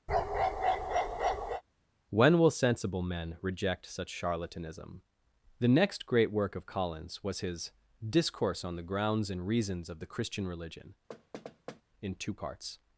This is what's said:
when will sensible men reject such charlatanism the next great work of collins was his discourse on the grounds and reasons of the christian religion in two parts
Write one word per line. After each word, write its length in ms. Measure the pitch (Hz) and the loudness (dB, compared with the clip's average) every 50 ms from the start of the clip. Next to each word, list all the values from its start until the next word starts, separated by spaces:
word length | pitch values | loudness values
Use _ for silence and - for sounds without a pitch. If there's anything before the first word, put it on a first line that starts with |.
| _ - - - - - 762 - - - - - - - - - - - - - - - - - - - - - - - - - _ _ _ _ _ _ _ _ _ _ | _ 0 -2 0 0 0 0 0 0 0 0 2 2 2 2 2 -2 -2 0 0 0 0 -4 -2 0 0 0 -2 -4 -6 -6 -8 _ _ _ _ _ _ _ _ _ _
when 300 | 104 104 120 147 175 170 | 4 6 8 8 8 8
will 100 | 165 156 | 6 6
sensible 540 | - - 135 123 120 - - 98 87 92 90 | 6 4 2 2 2 2 -2 -4 -2 -2 -2
men 340 | 90 87 85 82 82 82 - | -2 -2 -4 -4 -6 -8 -4
reject 420 | - 95 92 - 101 92 90 - - | -4 -4 -2 0 0 0 0 -2 -6
such 300 | - - - 90 - - | -12 -8 -8 -8 -8 -8
charlatanism 880 | - - 87 85 85 85 80 - 87 82 80 82 82 80 80 - 92 _ _ _ _ _ _ _ _ _ - - _ | -4 -2 -2 0 -2 -4 -6 -8 -8 -8 -8 -8 -10 -12 -12 -14 -16 _ _ _ _ _ _ _ _ _ -20 -4 _
the 100 | 117 120 | 6 6
next 380 | 123 156 196 190 - - - | 8 8 6 4 0 -10 -4
great 260 | - 123 117 110 - | 2 4 4 4 6
work 240 | 104 104 101 98 - | 4 0 0 0 -2
of 80 | 92 - | -8 -10
collins 580 | - - 101 92 87 80 78 80 85 - - | -4 -2 -2 -2 -2 -4 -8 -10 -12 -12 -6
was 180 | - 98 92 - | -6 -4 -4 -2
his 300 | - 92 87 82 - - _ _ _ _ _ _ 110 110 | -4 -4 -4 -6 -8 -12 _ _ _ _ _ _ -6 2
discourse 560 | 107 165 160 - - - 120 98 85 - - | 2 2 2 2 0 0 0 0 0 -2 -6
on 120 | 90 85 | -6 -6
the 60 | 85 | -6
grounds 480 | 85 85 98 98 107 107 107 110 107 95 | -4 -2 -2 0 2 2 2 2 0 0
and 160 | 95 90 87 | -2 -4 -2
reasons 440 | 98 113 120 110 98 92 87 82 - | 0 2 2 2 0 -2 -4 -4 -8
of 80 | 85 80 | -10 -10
the 80 | 85 | -10
christian 420 | - - - 117 - - - 98 92 | -8 -4 -4 -4 -4 -4 -4 -4 -4
religion 460 | 87 82 85 80 - - - - - _ _ _ - - _ _ - - - - - _ _ - - - _ _ _ _ | -4 -6 -8 -10 -10 -14 -16 -18 -20 _ _ _ -20 -20 _ _ -16 -16 -14 -16 -20 _ _ -18 -18 -18 _ _ _ _
in 120 | - 98 92 | -6 -6 -6
two 200 | - - - 98 | -6 -6 -8 -6
parts 440 | - 98 71 65 - - - - _ _ _ _ | -6 -6 -8 -8 -10 -12 -14 -14 _ _ _ _